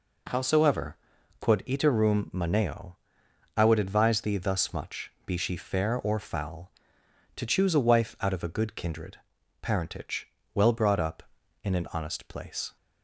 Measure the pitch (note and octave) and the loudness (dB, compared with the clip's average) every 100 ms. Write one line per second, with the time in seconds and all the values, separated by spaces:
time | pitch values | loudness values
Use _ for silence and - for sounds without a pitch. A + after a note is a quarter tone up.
0 | _ _ - B2+ B2+ D#3 D#3 G2 C#2+ - | _ _ -6 -4 2 4 4 2 -6 -12
1 | _ _ _ _ - G#2 - C3 D3+ A#2 | _ _ _ _ 2 2 2 2 2 4
2 | G#2+ G#2 G2+ F#2 E2+ G2+ F#2 C#2 D#2+ - | 4 2 -2 -2 0 2 0 -6 -14 -18
3 | _ _ _ _ _ - A2 G#2+ F#2+ G#2 | _ _ _ _ _ 2 4 4 4 2
4 | A2+ A2+ A2 G2+ F2+ F#2+ - D#2+ D#2 - | 2 2 -2 -2 0 -2 -2 -4 -6 -12
5 | - _ - F2+ - F2 - F#2 G#2 B2 | -14 _ -6 -4 -4 -6 -4 -2 0 -2
6 | G#2+ G#2+ - D2+ D2+ E2 F2+ _ _ _ | -2 -2 -2 -6 -6 -10 -16 _ _ _
7 | _ _ _ - A2+ - F#3+ D#3+ A#2 A#2 | _ _ _ -10 -2 0 2 2 4 2
8 | A2+ - G2 F#2 E2+ - A2 - E2+ D#2+ | 2 -4 -4 -2 -4 -2 -4 -4 -6 -6
9 | E2+ - _ _ _ _ - G2+ D#2+ - | -12 -16 _ _ _ _ -2 -2 -2 -8
10 | - - - _ _ G2+ G#2+ A2+ G#2+ G2 | -10 -10 -12 _ _ 2 2 4 2 2
11 | D#2+ - - _ _ _ G#2 F#2 F2 E2 | 0 -4 -20 _ _ _ -2 -2 -2 -6
12 | D#2 - - - E2 - - _ _ _ | -6 -10 -10 -12 -10 -10 -12 _ _ _